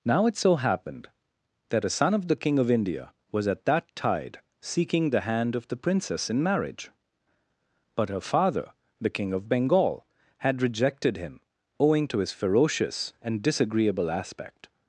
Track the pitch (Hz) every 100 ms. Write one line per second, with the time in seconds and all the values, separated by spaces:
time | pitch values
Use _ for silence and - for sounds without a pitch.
0 | 120 143 226 - 190 160 120 92 - 131
1 | - _ _ _ _ _ _ 113 101 -
2 | 156 208 180 151 156 143 120 120 95 69
3 | 64 _ _ 104 101 95 - 156 _ -
4 | 123 87 65 - _ _ - - 175 165
5 | 160 117 95 113 117 120 - 127 170 190
6 | - - - 120 175 196 73 57 - _
7 | _ _ _ _ _ _ _ _ _ -
8 | 101 98 - 147 185 104 - _ _ _
9 | 110 - 98 95 107 127 131 185 127 -
10 | _ _ _ _ 135 131 127 110 131 139
11 | 139 98 85 65 _ _ _ _ 151 151
12 | 147 110 92 - 98 104 156 - 76 -
13 | - _ 113 113 110 - 113 110 107 95
14 | 82 87 92 - - _ - _